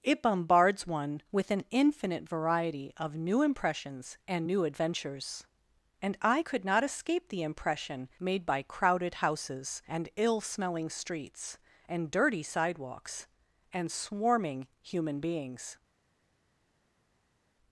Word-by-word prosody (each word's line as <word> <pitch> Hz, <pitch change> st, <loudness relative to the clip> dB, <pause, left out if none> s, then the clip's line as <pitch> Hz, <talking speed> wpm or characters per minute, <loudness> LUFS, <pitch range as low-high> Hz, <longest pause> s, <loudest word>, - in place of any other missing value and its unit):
It 290 Hz, +3 st, +3 dB
bombards 180 Hz, -3 st, +6 dB
one 150 Hz, -2 st, -3 dB
with 195 Hz, 0 st, +1 dB
an 200 Hz, -2 st, +1 dB
infinite 250 Hz, -, +3 dB
variety 165 Hz, -3 st, 0 dB
of 160 Hz, -1 st, -5 dB
new 185 Hz, -, +2 dB
impressions 140 Hz, -, -1 dB
and 175 Hz, -3 st, -1 dB
new 190 Hz, +1 st, +2 dB
adventures; 150 Hz, -3 st, -3 dB, 0.6 s
and 195 Hz, 0 st, -2 dB
I 230 Hz, +8 st, +5 dB
could 255 Hz, -9 st, -2 dB
not 195 Hz, +5 st, +5 dB
escape 340 Hz, +5 st, -2 dB
the 190 Hz, -6 st, -4 dB
impression 150 Hz, -3 st, -3 dB
made 185 Hz, 0 st, -1 dB
by 135 Hz, -, +1 dB
crowded 180 Hz, +4 st, +2 dB
houses, 135 Hz, -3 st, -3 dB
and 165 Hz, 0 st, -4 dB
ill 225 Hz, +1 st, +3 dB
smelling 175 Hz, -5 st, -3 dB
streets, 160 Hz, -4 st, -7 dB, 0.3 s
and 170 Hz, -2 st, -4 dB
dirty 205 Hz, -, +3 dB
sidewalks, 160 Hz, -4 st, -3 dB, 0.4 s
and 175 Hz, -3 st, -3 dB
swarming 205 Hz, -, 0 dB
human 155 Hz, -5 st, -3 dB
beings. 145 Hz, -8 st, -5 dB
170 Hz, 120 wpm, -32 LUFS, 155-200 Hz, 0.6 s, bombards